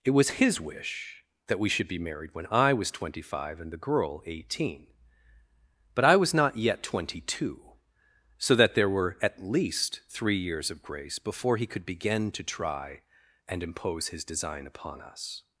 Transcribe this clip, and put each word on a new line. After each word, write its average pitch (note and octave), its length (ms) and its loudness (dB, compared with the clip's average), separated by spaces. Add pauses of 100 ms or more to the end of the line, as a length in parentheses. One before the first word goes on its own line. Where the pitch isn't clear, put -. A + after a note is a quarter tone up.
"It C3 80 4
was C#3 300 6
his C4 180 4
wish - 640 -10 (220)
that G2 140 0
we G#2 100 2
should F#2+ 180 0
be F2+ 120 -4
married D#2+ 340 -8
when E2 160 -10
I C3+ 240 6
was G2+ 160 0
twenty E2 320 -6
five D2+ 400 -6
and E2 100 -8
the E2 140 -10
girl F#2 400 -2
eighteen; E2 640 -6 (1040)
but B2 100 4
I D#3 120 10
was F#3 180 4
not D3+ 240 4
yet A2 240 2
twenty E2+ 400 -4
two, - 520 -6 (680)
so - 160 6
that A2+ 180 8
there G#2 160 4
were F#2+ 320 0
at G2+ 220 0
least A2 680 -2
three G#2 300 0
years E2 320 -4
of D#2+ 100 -10
grace D2 380 -10
before A#2 380 0
he A2+ 100 -2
could F2+ 180 -6
begin G#2 460 0
to - 120 -10
try C#2+ 580 -6 (460)
and F2+ 140 -6
impose E2 460 -4
his D#2+ 180 -10
design D2+ 400 -6
upon C#2 360 -12
us. - 420 -14 (160)